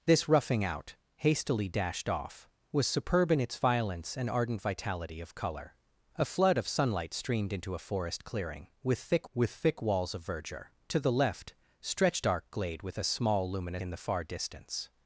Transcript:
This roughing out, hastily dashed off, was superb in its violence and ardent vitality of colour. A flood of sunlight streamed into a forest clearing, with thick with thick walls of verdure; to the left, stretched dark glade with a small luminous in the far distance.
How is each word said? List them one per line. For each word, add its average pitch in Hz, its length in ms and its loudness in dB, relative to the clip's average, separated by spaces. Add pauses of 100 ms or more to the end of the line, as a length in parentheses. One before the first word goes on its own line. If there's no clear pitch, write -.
This 160 200 6
roughing 131 360 4
out, 82 320 -4 (220)
hastily 127 520 2
dashed 90 400 -2
off, 78 400 -4 (220)
was 143 160 2
superb 175 440 2
in 156 80 6
its 123 180 -2
violence 113 600 0
and 123 140 -2
ardent 117 300 0
vitality 85 600 -4
of - 140 -12
colour. 78 400 -6 (400)
A 151 100 2
flood 185 320 4
of 117 100 -2
sunlight 101 460 0
streamed 104 400 -2
into 92 220 -4
a 85 40 -6
forest 90 440 -4
clearing, 78 460 -6 (120)
with 127 160 2
thick - 340 0
with 120 160 2
thick - 340 0
walls 95 320 0
of 82 100 -8
verdure; 80 460 -8 (160)
to - 140 0
the 135 120 2
left, 120 420 0 (260)
stretched - 440 0
dark 90 280 0
glade 85 320 -4
with 92 140 -6
a - 60 -4
small 101 480 2
luminous 92 320 -4
in 92 80 -4
the 85 80 -4
far 92 260 -2
distance. - 680 -8 (140)